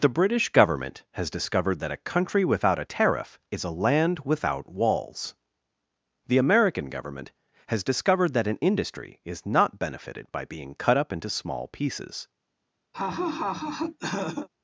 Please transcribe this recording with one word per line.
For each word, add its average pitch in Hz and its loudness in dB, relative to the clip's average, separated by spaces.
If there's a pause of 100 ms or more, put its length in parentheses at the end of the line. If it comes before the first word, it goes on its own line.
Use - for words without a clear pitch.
The 143 6
British 202 2
Government 73 4
has 87 -4
discovered 90 -2
that 76 -4
a - -8
country 185 0
without 98 2
a 76 -6
tariff 95 -2 (140)
is 95 -6
a 87 -2
land 147 2
without 80 -2
walls. 92 -2 (960)
The 123 4
American 151 4
Government 67 -10 (340)
has 107 -2
discovered 180 2
that 113 2
an 107 -2
industry 92 -2
is 85 -8
not 123 2
benefited 64 -8
by 69 -6
being 71 -12
cut 127 2
up 147 -2
into 92 -6
small - -6
pieces. - -8 (2250)